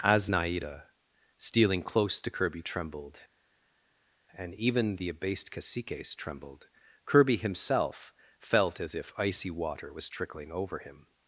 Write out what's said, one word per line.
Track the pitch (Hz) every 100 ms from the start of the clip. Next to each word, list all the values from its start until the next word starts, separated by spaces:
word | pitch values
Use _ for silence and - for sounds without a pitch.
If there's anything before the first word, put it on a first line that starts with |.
As | 101 107 98
Naida, | 92 85 87 73 71 - _ _ _ _ _
stealing | - 120 104 92
close | - 110 104 -
to | -
Kirby, | - 90 82
trembled, | - 90 80 76 71 - - _ _ _ _ _ _ _ _ _ _ -
and | 87
even | 85 117 120 110 95
the | 87
abased | 78 95 98 -
caciques | - - - - 71 78
trembled, | - - 69 69 69 - _ _ _ -
Kirby | 143 135 113
himself | 104 90 - 127 73 - - _ _ _
felt | - 110 92 -
as | 85
if | 82 - -
icy | 101 92 92
water | 85 80 73 73
was | 78 -
trickling | - 92 80 76
over | 85 95 78
him. | - 71 _ _